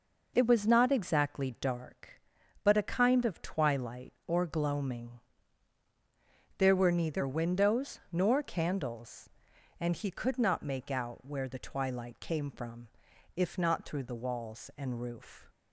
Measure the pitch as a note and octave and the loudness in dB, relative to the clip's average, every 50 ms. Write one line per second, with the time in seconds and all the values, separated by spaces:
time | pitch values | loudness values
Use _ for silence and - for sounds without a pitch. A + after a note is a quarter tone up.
0 | _ _ _ _ _ _ _ A#3 B3+ A3 A#3+ A3 G3+ G#3+ A#3 A#3 B3 B3 C#4 A#3+ | _ _ _ _ _ _ _ 2 6 6 4 4 6 4 6 6 6 4 4 0
1 | F3 - E3+ D3 D3 C#3 _ - C#3 C3 A#2+ _ - C3+ B2 B2 B2+ - - _ | 2 2 2 2 2 0 _ -4 -4 -4 -4 _ -2 -2 -2 -2 -8 -16 -18 _
2 | - - - - _ _ _ _ _ _ _ - _ G3+ G#3 G#3 G3+ - - - | -20 -20 -20 -20 _ _ _ _ _ _ _ 0 _ 4 4 4 2 -2 2 2
3 | B3 B3 B3+ B3+ A#3 A3+ E3+ - - - - - D#3 D3+ C#3+ C3+ B2 A#2 B2 B2+ | 4 6 6 4 2 0 -4 -4 -12 -6 0 2 4 4 4 2 -2 -4 -6 -10
4 | B2+ - _ _ _ - E3+ F3 F3+ D#3+ - D#3+ D3 C#3+ C#3+ C#3+ C#3+ C3+ B2 A#2+ | -12 -14 _ _ _ -2 0 0 0 0 0 0 0 0 0 0 -2 -2 -4 -6
5 | A#2 A#2 A#2+ A#2+ _ _ _ _ _ _ _ _ _ _ _ _ _ _ _ _ | -8 -12 -14 -18 _ _ _ _ _ _ _ _ _ _ _ _ _ _ _ _
6 | _ _ _ _ _ _ _ _ _ _ - - F#3+ F#3+ G3 F#3 F#3+ F3+ F3 F3 | _ _ _ _ _ _ _ _ _ _ -2 4 4 4 6 6 4 4 4 2
7 | E3 D#3+ D3 - C#3 C3+ B2+ D#3 E3 F3 F3+ F3+ G3+ G3+ A3 B3 C#4 - - - | 0 0 0 -2 -4 -2 0 0 0 0 2 2 4 2 2 0 -2 -6 -12 -18
8 | _ _ - E3 F#3+ G#3 B3+ D4 C#4+ - - E3+ D#3+ E3+ F#3+ G3 D3+ B2 A#2 A2+ | _ _ -2 0 2 2 2 2 0 -4 -4 -2 -2 0 -2 -2 -4 -4 -6 -8
9 | A#2 - - - - - _ _ _ _ _ - _ _ _ - F3 F3 E3+ - | -14 -16 -18 -20 -20 -20 _ _ _ _ _ -20 _ _ _ -4 -2 -2 -2 0
10 | - G3 - - - B3 C4 C4 A#3 G3 E3+ - - D3 C3+ C3 - - C3+ C3 | -4 -6 -6 -2 -2 -2 0 2 0 0 0 -2 -2 -4 -4 -4 -4 -4 -4 -4
11 | A#2+ A#2+ A#2 - - C#3 D3 C#3 C3+ C3 - C3 - - - C#3 C3+ C3 B2+ B2 | -4 -6 -8 -12 -10 -8 -6 -4 -4 -4 -6 -10 -10 -6 -4 -4 -2 -2 -4 -6
12 | A#2 A#2+ A#2 _ - - E3+ D#3 C#3+ C#3+ - - B2 A#2 A#2 A#2 A#2+ - _ - | -8 -10 -12 _ -6 -4 -4 -2 -2 -6 -6 -8 -8 -8 -8 -14 -18 -18 _ -20
13 | _ _ - - _ - _ F3+ F3+ - - - F3 E3 E3 - - - - C#3+ | _ _ -20 -20 _ -12 _ -4 -2 -2 -2 -2 0 0 0 0 -2 -6 -6 -6
14 | B2+ B2 B2 A2+ A#2+ B2+ B2 A#2+ A#2 A2 A2 - - - - - C#3+ C3 B2 A#2 | -6 -6 -8 -6 -4 -4 -4 -4 -6 -10 -12 -12 -16 -18 -12 -8 -6 -4 -4 -4
15 | A#2+ A#2+ A#2+ - - - - - - - _ _ _ _ | -6 -6 -8 -10 -14 -20 -20 -20 -20 -20 _ _ _ _